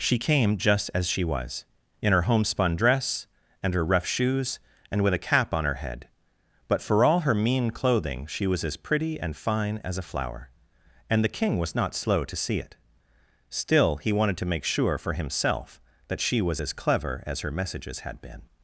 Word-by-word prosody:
She 125 - +3
came 120 -5 +3
just 100 +1 +3
as 90 0 +1
she 90 - +1
was, 65 -7 -4 0.4
in 105 -2 +3
her 95 - +6
homespun 95 -4 +2
dress 125 +4 +2 0.3
and 95 -1 -1
her 90 -2 +1
rough 90 +1 +2
shoes 130 +1 0 0.3
and 100 - 0
with 100 -1 +3
a 90 - -2
cap - - +3
on 80 -2 0
her 70 -1 -1
head, 65 -5 -8 0.6
but - - +2
for 105 +2 +3
all 170 +6 +6
her 140 -8 +2
mean 120 +2 +1
clothing 105 - 0
she 95 +5 -3
was 90 -2 0
as 75 -2 -3
pretty 155 - -1
and 80 -4 -5
fine 110 +1 -2
as 90 0 -4
a 90 -3 -6
flower, 60 -2 -7 0.6
and 110 0 +4
the 110 - 0
King 220 -1 +1
was 85 -1 -3
not - - -1
slow - - +1
to - - -8
see - - 0
it. - - -9 0.7
Still 75 - +3
he 90 +8 -1
wanted 105 -3 +2
to 90 -1 -2
make 80 - -3
sure - - +1
for - - -4
himself - - -2 0.3
that - - -4
she 115 -4 +2
was 85 -3 -1
as 75 -2 -3
clever - - -1
as - - -4
her 75 - -5
messages 95 +2 -5
had - - -10
been. - - -16
95 Hz, 205 wpm, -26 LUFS, 80-115 Hz, 0.7 s, her